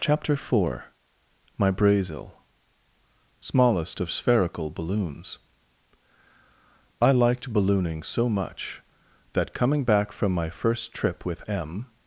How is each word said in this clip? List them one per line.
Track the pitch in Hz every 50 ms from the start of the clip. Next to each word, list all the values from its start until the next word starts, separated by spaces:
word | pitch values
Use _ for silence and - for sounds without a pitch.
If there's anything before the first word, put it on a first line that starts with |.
CHAPTER | - - 147 151 - - 147
four | 139 - - 127 107 90 76 60 55 - - _ _ _ _ _ _ _ _ _ _ _ _ _ -
MY | 104 95
"BRAZIL" | 95 92 104 101 104 101 95 90 78 64 52 - - _ _ _ _ _ _ _ _ _ _ _ _ _ _ _ _ _ _ _ _ _
SMALLEST | - - - 127 127 123 110 87 80 - - -
OF | 90 82
SPHERICAL | - - - - 123 113 92 85 - - 80 78
BALLOONS | 80 - 82 82 98 107 95 80 69 - 85 - - - _ _ _ _ _ _ _ _ _ _ _ _ _ _ _ _ _ _ _ _ _ _ _ _ _ _ _ _ _ _ _ _
I | 117 131
liked | 135 123 120 120 123 127 - 127
ballooning | 107 107 98 98 101 98 90 82 80 78
so | 76 - - - 120 123
much | 110 98 92 - - - - - - - _ _ _ _ _ _ _ _ _ _ _
that, | 92 87 -
coming | _ - 127 131 147 147 131
back | 120 107 101 104 -
from | - - - 98
my | 92 87 82 80
first | - - - 113 120 - - - -
trip | - - 95 87 _ -
with | 92 85 - - -
M. | 104 92 78 78 82 101 131 - _ _ _